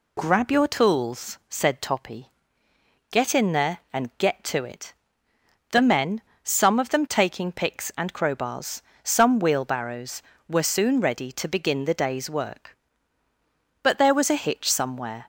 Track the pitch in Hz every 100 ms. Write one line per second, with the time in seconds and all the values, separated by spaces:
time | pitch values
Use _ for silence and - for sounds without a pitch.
0 | _ - 160 190 240 285 294 - 226 147
1 | 120 127 - - _ - 151 131 - 135
2 | - 113 131 _ _ _ _ _ _ _
3 | _ 220 262 277 202 151 147 175 _ 135
4 | 233 _ 190 - - 147 123 - - _
5 | _ _ _ _ _ _ _ 233 254 156
6 | 147 214 _ _ - - 196 226 262 302
7 | 294 - 185 - 180 - 170 - - -
8 | 180 - 156 135 123 123 - - _ _
9 | - - 240 240 170 143 135 131 120 120
10 | 123 - _ _ - 165 160 - 220 269
11 | 165 120 127 - 165 185 165 139 139 170
12 | 135 131 131 151 113 - - _ _ _
13 | _ _ _ _ _ _ _ _ 269 -
14 | 277 277 285 294 - - - - 131 127
15 | 120 113